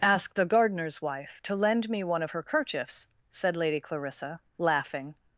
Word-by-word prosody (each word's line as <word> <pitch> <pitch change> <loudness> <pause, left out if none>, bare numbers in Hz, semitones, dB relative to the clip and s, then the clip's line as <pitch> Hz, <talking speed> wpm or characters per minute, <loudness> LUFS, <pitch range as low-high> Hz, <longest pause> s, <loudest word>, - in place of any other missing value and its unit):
Ask 200 -1 +5
the 190 - +3
gardener's 185 -7 +3
wife 140 -2 -6
to 200 - -1
lend 220 +3 +3
me 220 -4 -2
one 170 -2 0
of 155 - -4
her 165 +1 -5
kerchiefs," 305 -2 -1 0.2
said 180 -3 +1
Lady 155 -3 +1
Clarissa, 145 +1 -4 0.2
laughing. 155 -3 0
170 Hz, 165 wpm, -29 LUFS, 150-200 Hz, 0.2 s, Ask